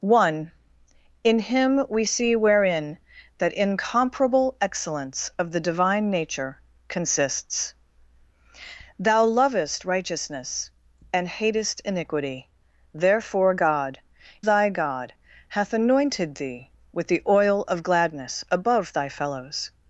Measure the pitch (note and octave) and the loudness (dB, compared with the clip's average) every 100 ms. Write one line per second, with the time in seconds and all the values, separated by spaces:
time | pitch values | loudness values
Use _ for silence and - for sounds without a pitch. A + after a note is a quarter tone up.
0 | G3 A#3 F3+ D#3 D#3+ _ _ _ _ _ | 6 4 4 0 -10 _ _ _ _ _
1 | _ _ A#3 A3+ G#3 B3+ C4 C4+ C4+ A3 | _ _ 2 2 2 2 2 2 0 -2
2 | G#3 - A#3 A#3 G#3+ G#3 G3 E3 D3 D#3 | -2 -2 0 2 4 4 4 0 -4 -10
3 | _ - - _ F3 - G3+ G3 - A#3+ | _ -20 -20 _ -4 0 0 0 0 0
4 | B3+ - C4 C4 C4 - G3 - E3+ D3+ | 0 0 2 2 0 -2 -4 -4 -6 -6
5 | C3+ - - - E3+ E3+ E3 E3 F#3 G3+ | -6 -8 -8 -6 -4 -2 -2 0 2 2
6 | G#3 F#3 D#3 - C3+ - _ _ _ F#3 | 0 -2 -4 -6 -8 -10 _ _ _ -6
7 | E3 - C#3 - - - - _ _ _ | -2 0 0 -2 -8 -8 -8 _ _ _
8 | _ _ _ _ _ - - - - - | _ _ _ _ _ -20 -20 -20 -20 -2
9 | G3+ A3 A3+ A3+ C4+ A3+ D3+ - F#3 F#3 | 2 4 4 4 2 2 -2 -4 -2 -2
10 | F3 E3 - C#3 B2 - - _ _ _ | -2 -6 -6 -10 -8 -10 -10 _ _ _
11 | - F3+ F3+ - A3 A3 G#3 - - F#3 | -4 -4 -4 -2 -2 0 -4 -6 -4 -4
12 | D#3 D3+ C#3 B2+ - _ _ _ _ D#3 | -2 -4 -4 -8 -14 _ _ _ _ 0
13 | F3+ G#3+ - G3 F#3 F#3 E3 D3+ C#3 C3 | 2 2 0 2 2 4 2 2 -4 -10
14 | _ _ - - G#3 G#3 G#3 F3+ D3+ C3 | _ _ -20 -4 2 2 2 0 -4 -4
15 | A#2+ _ _ - _ G#3 G3+ A3+ A#3 C4+ | -10 _ _ -20 _ -4 -2 0 4 4
16 | C#4+ - E3 C#3 C3+ B2 B2 _ _ E3+ | 2 -2 -6 -6 -10 -10 -18 _ _ -8
17 | E3 F3 - G3+ G3+ G3+ - F3 E3+ F3 | -2 0 4 4 4 0 -2 -4 2 2
18 | E3+ D3+ B2 - - F3+ G#3+ A#3+ E3+ D#3 | 2 -2 -10 -12 -2 -2 2 0 0 -4
19 | C#3 - C#3+ C3+ C3 - - _ | -6 -6 -6 -6 -10 -12 -12 _